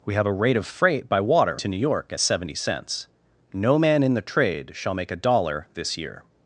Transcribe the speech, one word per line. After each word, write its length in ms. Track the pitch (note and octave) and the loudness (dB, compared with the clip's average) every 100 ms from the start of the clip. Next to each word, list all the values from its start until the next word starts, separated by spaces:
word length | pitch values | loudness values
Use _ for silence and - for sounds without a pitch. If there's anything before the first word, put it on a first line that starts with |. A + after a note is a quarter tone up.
We 120 | - | 0
have 100 | G2+ | 0
a 80 | G2+ | 2
rate 240 | G2 A#2 A#2 | 2 2 2
of 80 | |
freight 420 | F2+ - F#3 D3 - | -2 0 2 2 0
by 140 | G2+ | 0
water 380 | G#2 E3 G2 D2 | 4 4 2 0
to 80 | G#2 | -4
New 100 | F#2+ | -2
York 340 | C#3+ G2 - | 0 -2 -4
at 80 | - | -4
seventy 360 | - F#2+ F2 | -2 -2 -4
cents. 520 | C#2+ - D2+ - - - _ _ _ _ | -6 -4 -6 -6 -12 -12 _ _ _ _
No 260 | G2 G#2+ D3+ | -2 2 4
man 240 | D#3+ D3+ | 4 4
in 120 | C3+ | 4
the 80 | A#2+ | 2
trade 480 | - - A2+ D#2 C#2 | 0 0 0 -2 -10
shall 200 | - G#2 | -8 -4
make 160 | F#2+ F2+ | -4 -6
a 60 | F2+ | -4
dollar 500 | B2 B2 E2 D2 - | 2 2 2 -4 -8
this 220 | - D2+ - | -10 -8 -8
year. 280 | D2+ G1+ _ _ | -10 -12 _ _